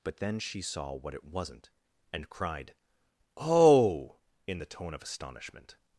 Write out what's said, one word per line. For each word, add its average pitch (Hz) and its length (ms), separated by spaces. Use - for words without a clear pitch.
But - 140
then 107 220
she 104 220
saw 71 320
what 69 200
it - 100
wasn't 85 460
and 78 180
cried 78 440
"Oh!" 143 800
in 92 120
the 78 80
tone 85 280
of 71 80
astonishment. - 760